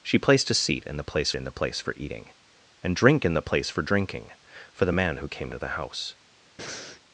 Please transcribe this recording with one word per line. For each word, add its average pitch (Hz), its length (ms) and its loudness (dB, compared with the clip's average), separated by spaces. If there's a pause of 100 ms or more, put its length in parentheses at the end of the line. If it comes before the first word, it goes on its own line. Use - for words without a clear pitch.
She - 160 2
placed 135 320 4
a 117 60 2
seat - 320 0
in 73 100 -6
the 73 60 -6
place - 320 -2
in 65 100 -6
the 65 60 -6
place - 300 -4
for - 160 -6
eating, 60 340 -10 (520)
and 90 120 0
drink 139 300 6
in 85 100 4
the 76 80 4
place - 280 0
for 82 120 -2
drinking 95 480 -2 (420)
for - 120 2
the 87 80 2
man 87 280 2
who 73 100 -8
came 64 220 -8
to 64 80 -10
the 69 160 -6
house. - 420 -8 (960)